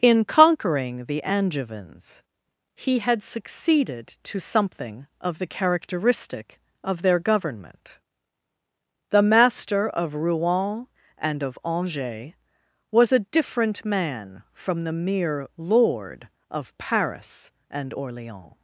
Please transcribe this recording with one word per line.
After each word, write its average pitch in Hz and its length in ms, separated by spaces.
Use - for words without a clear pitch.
In 233 240
conquering 143 800
the 147 180
Angevins 120 1000
he 254 260
had 233 220
succeeded 202 1000
to - 160
something 139 680
of 165 180
the 180 80
characteristic 180 1120
of 180 200
their 180 160
government. 156 800
The 208 100
master 214 680
of 156 260
Rouen 175 720
and 147 240
of 131 200
Angers 151 680
was 226 220
a 262 80
different 220 680
man 135 560
from 170 280
the 165 100
mere 165 640
lord 165 720
of - 300
Paris - 720
and 135 240
Orleans. 117 600